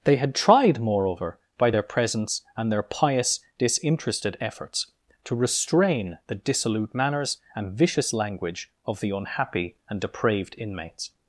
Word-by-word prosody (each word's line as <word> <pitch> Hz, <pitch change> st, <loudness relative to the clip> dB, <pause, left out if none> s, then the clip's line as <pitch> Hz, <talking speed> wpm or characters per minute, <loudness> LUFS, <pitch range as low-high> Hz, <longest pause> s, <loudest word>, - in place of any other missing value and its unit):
They 140 Hz, -, +7 dB
had 140 Hz, 0 st, -1 dB
tried, 210 Hz, -, +7 dB
moreover, 100 Hz, -5 st, -1 dB, 0.2 s
by 120 Hz, -1 st, +5 dB
their 110 Hz, -2 st, +2 dB
presence 110 Hz, -3 st, -1 dB
and 110 Hz, 0 st, -1 dB
their 105 Hz, -1 st, +1 dB
pious, 125 Hz, +1 st, +2 dB, 0.2 s
disinterested 130 Hz, 0 st, 0 dB
efforts, -, -, -4 dB, 0.4 s
to -, -, -3 dB
restrain 125 Hz, -, +2 dB
the -, -, -5 dB
dissolute 110 Hz, -1 st, -1 dB
manners 140 Hz, +2 st, 0 dB, 0.2 s
and 100 Hz, -4 st, -6 dB
vicious 150 Hz, -, +2 dB
language 100 Hz, -6 st, -4 dB
of -, -, -5 dB
the 105 Hz, -, -2 dB
unhappy 90 Hz, -3 st, -3 dB
and 100 Hz, -3 st, -6 dB
depraved 100 Hz, -5 st, -1 dB
inmates. 85 Hz, -7 st, -8 dB
115 Hz, 140 wpm, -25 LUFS, 100-135 Hz, 0.4 s, They